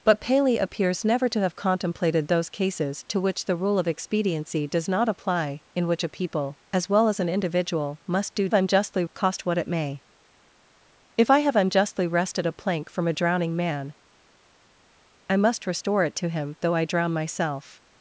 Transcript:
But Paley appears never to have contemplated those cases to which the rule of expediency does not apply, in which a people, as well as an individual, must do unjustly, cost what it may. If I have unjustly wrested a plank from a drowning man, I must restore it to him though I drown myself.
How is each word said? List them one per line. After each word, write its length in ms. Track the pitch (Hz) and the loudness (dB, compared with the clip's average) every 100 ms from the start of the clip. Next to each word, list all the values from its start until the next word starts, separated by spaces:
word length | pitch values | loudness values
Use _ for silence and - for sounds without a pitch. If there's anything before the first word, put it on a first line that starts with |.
But 160 | 214 214 | 4 2
Paley 380 | - 269 277 233 | 4 2 4 2
appears 480 | 190 - 185 180 | -2 0 0 0
never 240 | 214 247 247 | 0 2 0
to 120 | 214 | 0
have 140 | 190 | 0
contemplated 720 | - 196 185 175 - 170 160 151 | 0 -2 0 -2 0 0 0 2
those 220 | 170 165 | 0 0
cases 540 | - 190 - 143 139 - | -2 -4 0 -4 -4 -4
to 140 | 202 | 0
which 240 | 190 - | 0 -2
the 100 | - | -4
rule 220 | 175 196 202 | -2 2 2
of 100 | 170 | 0
expediency 800 | 156 - 214 202 160 156 156 147 | -4 -2 0 0 -2 -2 -4 0
does 220 | 170 165 | -2 0
not 180 | 190 233 | 0 0
apply, 540 | 196 - 180 147 143 _ | -2 -2 -2 -2 -6 _
in 100 | - | -4
which 180 | 175 170 | 0 0
a 60 | 165 | -2
people, 500 | - 180 156 139 147 _ | -4 -4 -2 -4 -8 _
as 160 | 190 - | -4 2
well 180 | 202 226 | 2 4
as 120 | 208 | 2
an 100 | 175 | -2
individual, 720 | 190 185 180 175 165 147 147 - | 0 0 -2 0 -2 -4 -6 -4
must 260 | 180 202 | -4 -2
do 160 | - 196 | -2 2
unjustly, 520 | 202 185 196 208 190 170 | 2 4 2 0 -4 -4
cost 320 | - 190 - 180 | -2 -2 -2 -2
what 100 | 175 | -2
it 100 | - | -2
may. 360 | 170 143 139 _ _ _ _ _ _ _ _ _ _ _ - | -4 -4 -8 _ _ _ _ _ _ _ _ _ _ _ 0
If 140 | 233 | 4
I 80 | 277 | 6
have 160 | 294 | 6
unjustly 520 | 233 190 190 202 - 175 | 2 4 2 0 0 0
wrested 380 | 170 180 - | 0 0 -2
a 80 | 165 | -4
plank 360 | - 202 165 147 | -4 -4 -4 -4
from 180 | - 170 | -2 0
a 60 | |
drowning 420 | 156 170 180 165 | 2 0 2 0
man, 400 | 165 175 143 139 - _ _ _ _ _ _ _ _ _ _ _ _ - | -2 -2 -4 -6 -12 _ _ _ _ _ _ _ _ _ _ _ _ 0
I 80 | 196 | 2
must 300 | 214 240 - | 2 2 -4
restore 360 | 175 - 208 | -4 0 2
it 120 | 165 - | 0 0
to 120 | 170 | -4
him 280 | 165 147 151 | -2 -6 -2
though 140 | 170 | 0
I 100 | 170 | 0
drown 280 | 165 175 170 | 0 0 0
myself. 680 | 160 160 - 160 139 - - _ _ | -2 -4 -2 -4 -4 -10 -20 _ _